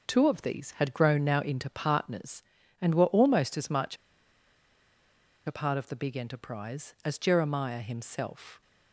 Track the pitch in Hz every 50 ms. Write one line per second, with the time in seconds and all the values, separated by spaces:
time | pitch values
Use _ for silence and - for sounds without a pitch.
0 | _ - - 247 277 311 226 - - 123 - - 139 - - - 151 135 - -
1 | 160 151 151 147 143 147 143 143 139 143 139 127 - 135 _ - - - 147 -
2 | - - 120 95 - - - - _ _ _ _ _ _ _ _ 185 170 160 165
3 | 180 180 - 202 247 285 262 180 131 - - 151 - - 151 135 - - - -
4 | _ _ _ _ _ _ _ _ _ _ _ _ _ _ _ _ _ _ _ _
5 | _ _ _ _ _ _ _ _ _ 156 - - 151 143 139 139 131 - 139 120
6 | 139 139 120 131 120 117 - 123 - - 120 104 101 110 127 147 - - _ _
7 | _ 151 143 - - 190 180 170 160 147 147 139 139 127 120 120 110 101 120 117
8 | 113 - - - 127 - - - - - - - _ _ _ _ _ _